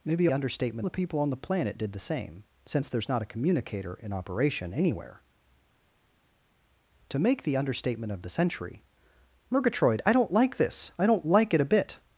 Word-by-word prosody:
Maybe 165 +2 +2
understatement 125 -1 -2
the 190 - -2
people 175 -5 -3
on 145 0 +1
the 130 - -3
planet 175 -4 -3
did 110 -3 -4
the 100 - -10
same, 95 +2 -5 0.2
since 145 -1 -1
there's 115 -1 -3
not 120 -3 0
a - - -5
communicator 115 - -2
in 105 -3 -10
operation 95 0 -2
anywhere. - - -2 1.9
To 135 - -2
make 250 - +2
the 145 -3 0
understatement 125 -5 -2
of 95 -3 -8
the 90 - -10
century, 170 - -2 0.7
Murgatroyd, 245 - +2
I 220 - +6
don't 245 -8 +3
like 250 +6 +3
this. - - +2
I 185 - +2
don't 210 -8 +4
like 205 +3 +5
it 155 - +6
a - - +2
bit!" 215 +7 +1
140 Hz, 175 wpm, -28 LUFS, 115-185 Hz, 1.9 s, I